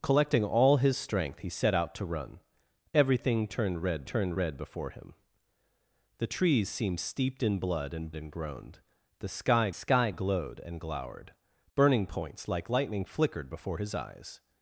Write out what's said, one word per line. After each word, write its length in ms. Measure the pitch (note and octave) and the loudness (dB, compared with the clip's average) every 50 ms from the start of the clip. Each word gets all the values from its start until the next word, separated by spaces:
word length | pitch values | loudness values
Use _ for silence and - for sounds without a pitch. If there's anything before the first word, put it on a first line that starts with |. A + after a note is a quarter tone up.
Collecting 420 | - - C#3 C#3+ D3 - - A#2+ G#2 | 2 4 4 4 4 4 2 2 2
all 340 | F2 - A#2 B2+ C3+ C#3+ | 2 4 6 6 6 6
his 200 | C3 B2+ C#3 B2+ | 6 4 2 2
strength, 420 | - - - - F#2+ E2 C#2 - - | 0 -4 -2 0 0 0 -2 -4 -8
he 100 | - F2 | -8 -8
set 260 | - - - A2 F#2 | -4 0 2 2 4
out 180 | F2 E2+ D#2+ - | 2 0 -2 -4
to 100 | - G2+ | -8 -4
run. 340 | E2 E2 D#2 C2+ G#1 - - _ _ _ _ _ _ _ _ _ _ - | -4 -4 -4 -4 -8 -12 -18 _ _ _ _ _ _ _ _ _ _ 2
Everything 540 | D3+ C#3 C3 C3 A#2+ - C3+ A#2 A2+ A2 | 2 4 4 2 2 2 2 2 2 0
turned 360 | G#2 - - A2 F#2+ F2+ E2 E2 | -2 -2 -2 0 0 0 0 0
red 200 | F#2 E2 D2+ C2+ | 0 0 -2 -4
turned 360 | - - A#2 G2 F2+ E2+ | -2 -2 0 0 0 0
red 200 | F#2 F2+ D#2+ C#2+ | 0 0 -2 -2
before 360 | C2+ D2 - - E2+ D2 C2+ | -6 -10 -8 -6 -6 -6 -6
him. 220 | - - - - - _ _ _ _ _ _ _ _ _ _ _ _ _ _ _ _ _ _ _ _ | -8 -12 -16 -16 -20 _ _ _ _ _ _ _ _ _ _ _ _ _ _ _ _ _ _ _ _
The 100 | _ A#2+ | _ -6
trees 420 | - - - F#3 F3 D3 A#2 G2 - | -6 0 2 4 4 6 4 2 0
seemed 300 | - - A2+ F#2+ F2+ E2+ | -2 -2 -2 -2 -2 -2
steeped 420 | - - - - C3 C3 B2+ - | -6 -6 -2 0 -2 -2 0 0
in 160 | C3 A2 G2+ | 0 0 2
blood, 340 | F#2 F#2 F2+ F2 D#2 C#2+ C#2+ | 0 0 0 0 -2 -2 -4
and 200 | E2 E2 E2 D#2+ D#2 | -4 -6 -6 -6 -8
and 160 | D#2 D#2 D2+ | -8 -10 -8
groaned. 480 | - E2 D#2+ D2+ C#2 A1+ G1+ A#1 - - _ _ _ _ _ _ _ _ | -6 -6 -6 -6 -6 -8 -12 -14 -18 -20 _ _ _ _ _ _ _ _
The 100 | - F#2+ | -8 -8
sky 420 | - - - - A#2+ A#2 A2+ G2+ | -8 -4 2 2 4 4 4 0
sky 400 | F2 - - - C3+ B2+ B2 A2 | -2 -6 0 2 2 2 2 0
glowed 500 | F#2 - F#2+ G2 G2 F2+ D2+ B1+ A#1 - | -2 -2 0 0 2 0 0 -4 -8 -10
and 180 | - E2+ E2+ D#2+ | -10 -8 -8 -8
glowered.... 540 | E2+ D#2+ D2+ C#2 C2 B1 - - - - - _ _ _ _ _ _ _ _ | -6 -6 -6 -6 -6 -8 -10 -12 -16 -18 -20 _ _ _ _ _ _ _ _
Burning 300 | - C#3 C#3+ C3+ A2+ G2 | 4 6 6 6 4 2
points, 420 | - - F#2+ E2 D2 - - - | 0 -2 -6 -6 -6 -8 -10 -6
like 220 | - F#2+ F2 - - | -2 -2 -2 -2 0
lightning, 340 | A#2 C3 C#3+ - G#2+ G2+ | 0 0 0 0 -2 -4
flickered 460 | F#2 - - - D#3 - - D#2+ C#2+ C2 | -4 -4 0 2 2 2 2 -4 -8 -8
before 300 | D2 - - G2+ E2+ D#2+ | -10 -8 -6 -6 -4 -4
his 160 | G#2 G#2 - | -4 -4 -4
eyes. 460 | E2+ A#1 G1+ G1+ G1+ - - - - _ _ _ _ | -6 -6 -8 -12 -16 -16 -16 -18 -18 _ _ _ _